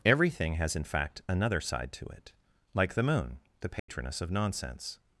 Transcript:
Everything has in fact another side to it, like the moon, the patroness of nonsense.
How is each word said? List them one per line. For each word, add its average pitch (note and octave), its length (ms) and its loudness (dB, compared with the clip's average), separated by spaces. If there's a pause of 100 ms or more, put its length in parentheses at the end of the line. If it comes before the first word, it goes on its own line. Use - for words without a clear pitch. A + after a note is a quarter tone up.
Everything C3 520 4
has D#2+ 200 0
in D#2 80 0
fact D2 460 -2
another F#2+ 320 2
side B1 300 -4
to - 140 -12
it, - 280 -16 (400)
like F#2 220 2
the - 80 4
moon, F#2 340 0 (220)
the - 100 -6
patroness - 500 -8
of E2+ 120 -2
nonsense. F#2+ 720 -2 (200)